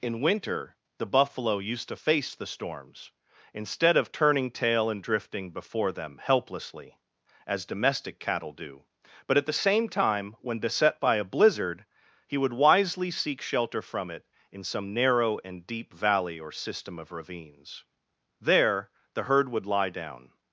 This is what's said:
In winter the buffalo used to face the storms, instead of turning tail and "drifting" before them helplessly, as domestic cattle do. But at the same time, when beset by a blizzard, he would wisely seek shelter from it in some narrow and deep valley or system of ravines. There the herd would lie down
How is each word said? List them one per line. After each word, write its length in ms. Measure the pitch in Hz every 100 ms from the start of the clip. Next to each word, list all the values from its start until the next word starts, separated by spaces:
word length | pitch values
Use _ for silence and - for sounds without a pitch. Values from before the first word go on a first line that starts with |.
In 180 | 120 113
winter 560 | 147 208 - 85 69 _ _ _
the 80 |
buffalo 540 | 104 131 139 - 117 101
used 280 | 101 120 -
to 60 |
face 420 | 107 - 160 -
the 120 | - 98
storms, 640 | - 92 76 67 - - _ _ _ -
instead 440 | - 107 - 165 156
of 160 | 117
turning 400 | - 151 143 127
tail 380 | - 117 117 113
and 120 | 104
"drifting" 480 | 95 107 - 104 90
before 400 | 87 - 113 101
them 300 | 87 78 69
helplessly, 760 | - 131 - 90 - 80 69 _ _ _ _ _ -
as 160 | 101
domestic 560 | - 101 127 123 - 85
cattle 320 | - 90 82
do. 300 | 73 78 69 _ _ _ - -
But 100 | 139
at 100 | 139
the 60 |
same 360 | - 196 208 233
time, 480 | 160 120 104 101 113
when 200 | 123 117
beset 400 | 110 - 151 -
by 160 | 131 110
a 80 |
blizzard, 600 | 95 135 214 120 92 85 - _ _ _ _
he 80 | 139
would 160 | 135
wisely 580 | 123 147 185 190 180 185
seek 300 | 175 151 135
shelter 420 | - 131 117 113
from 280 | - 107 90
it 140 | 82 _ _ _
in 100 | 98
some 320 | 92 110 98
narrow 460 | 107 131 123 117 107
and 220 | 95 92 87
deep 260 | 117 -
valley 460 | - 104 98 90 82
or 140 | 78
system 460 | - - 101 - 85
of 120 | 80
ravines. 720 | 85 80 90 78 73 71 - _ _ _ _ _ _
There 500 | 120 180 117 98 98 _ _
the 100 | -
herd 240 | 104 139 135
would 180 | 117 98
lie 240 | 101 98
down 400 | 90 80 64 65 _ _